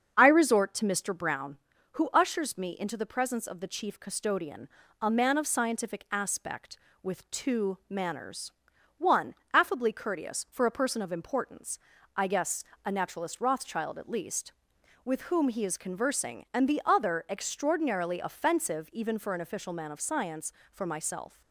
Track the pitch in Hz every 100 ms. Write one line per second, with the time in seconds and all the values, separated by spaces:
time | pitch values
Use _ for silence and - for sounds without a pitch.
0 | _ - 262 320 294 214 196 - 214 180
1 | - 170 165 139 139 143 _ _ _ -
2 | 320 - 359 - 285 - 185 - 202 214
3 | 214 - 254 240 - 180 185 - 208 -
4 | - - 214 196 156 - 117 - - _
5 | 214 226 254 294 294 - 233 226 233 202
6 | - 202 202 - - - - - _ _
7 | 185 180 - - - 240 196 185 _ 196
8 | 180 139 95 - - _ _ _ _ _
9 | 349 233 151 - _ 294 349 302 233 -
10 | 226 175 - - - - 240 - 262 233
11 | 185 170 - 262 - - - - _ -
12 | _ - 196 185 165 - - - - 196
13 | 180 - 170 - 247 262 - 165 156 -
14 | - 220 - - - _ _ _ _ _
15 | 240 262 - 349 277 226 196 - 190 180
16 | 247 - 123 117 - 233 269 294 - 392
17 | 214 165 - 202 - - 285 330 302 190
18 | 170 180 156 - 311 339 - 156 160 220
19 | 226 220 214 175 165 208 - 175 156 151
20 | - 311 185 156 - _ - - 180 156
21 | - 175 - - _